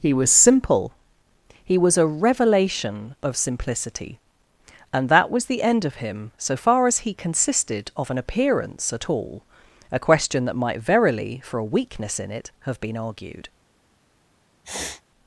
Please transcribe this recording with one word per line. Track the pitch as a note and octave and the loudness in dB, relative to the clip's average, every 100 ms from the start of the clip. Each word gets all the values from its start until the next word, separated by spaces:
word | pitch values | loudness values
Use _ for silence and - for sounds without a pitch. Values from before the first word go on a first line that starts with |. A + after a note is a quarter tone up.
He | D#3 | 2
was | C3 B2+ | 2 4
simple, | - A#3 C4 - A2 A#2 _ _ _ _ _ _ _ | 8 8 6 4 0 0 _ _ _ _ _ _ _
he | - F#3 | 0 4
was | F3 | 4
a | F3 D#3+ | 4 2
revelation | D3+ A3 B3+ A#3 G3+ F#3+ - A2 G#2 G#2+ C#3 | 2 0 4 4 4 2 -2 -6 -8 -14 -8
of | C#3 A#2+ | -6 -4
simplicity, | - B2 - A#2 - - - A#2 _ _ _ _ - - _ | -4 -4 -4 -6 -8 -10 -14 -16 _ _ _ _ -20 -20 _
and | C3 C3 | -2 4
that | D#3+ - | 4 4
was | B3 | -2
the | - B3 | -2 -2
end | A3+ A#3 | 0 0
of | D#3+ - | -2 -6
him | A2 G#2 A2 _ | -8 -8 -12 _
so | - | -6
far | C3 - B3+ B3 | 0 2 4 2
as | - | 0
he | A3 | -4
consisted | F#3+ E3+ D#3+ - C4 - G#2+ G#2 - | -6 -4 -2 0 -2 -2 -6 -6 -8
of | C#3 | -4
an | B2+ | -4
appearance | - G#3 C#4 F#3 - - - | -4 0 0 0 -2 -8 -6
at | A#2 - | -6 -4
all | C3+ - F#2 _ _ _ _ _ | -4 -4 -12 _ _ _ _ _
a | B2+ | -4
question | - D#3 - C3+ | 4 4 4 -2
that | B2 B2 | -2 -2
might | A#2+ - | -2 -2
verily, | A2+ G#3+ G3+ A2+ G#2 B2 | 2 4 4 0 -6 -10
for | - A#2+ | -8 -6
a | |
weakness | G#2+ F#3+ C4 - G#2 - | -2 -2 -2 -10 -8 -8
in | G2 | -8
it, | A2 - _ | -10 -14 _
have | - A#2+ | -10 -8
been | G#2+ A2+ | -8 -6
argued. | A2+ G2+ E2+ - - _ _ _ _ _ _ _ _ _ _ _ - - - - _ _ | -8 -10 -14 -16 -20 _ _ _ _ _ _ _ _ _ _ _ -14 -10 -10 -12 _ _